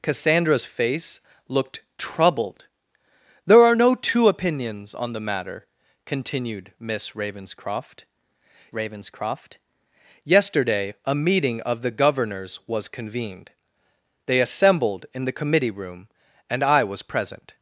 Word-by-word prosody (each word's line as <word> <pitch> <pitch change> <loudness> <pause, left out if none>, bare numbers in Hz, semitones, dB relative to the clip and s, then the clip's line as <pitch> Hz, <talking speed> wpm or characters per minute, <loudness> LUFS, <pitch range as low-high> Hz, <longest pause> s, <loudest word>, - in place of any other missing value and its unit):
Cassandra's 155 +3 +2
face 140 +8 -3 0.3
looked 450 - -3 0.2
troubled. - - +1 0.8
"There 225 +4 +10
are 235 0 +7
no 245 +2 +5
two 235 -2 +3
opinions 125 - -2
on 120 0 -6
the 110 - -7
matter," 100 -4 -6 0.4
continued 120 -8 -5
Miss 110 -2 -3
Ravenscroft 100 -3 -8 0.7
Ravenscroft. 110 -2 -7 0.7
"Yesterday 130 - +3
a 135 - 0
meeting 145 -7 +1
of 120 -1 -4
the 125 - -1
governors 110 -8 0
was 110 -3 -3
convened. 110 -4 -9 0.7
They 125 0 +3
assembled 125 - +3
in 130 0 -6
the 130 - -2
committee 150 -4 0
room, 95 -1 -13 0.4
and 125 +3 -2
I 145 +1 +5
was 100 -1 -6
present. - - -6
120 Hz, 115 wpm, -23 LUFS, 105-155 Hz, 0.8 s, There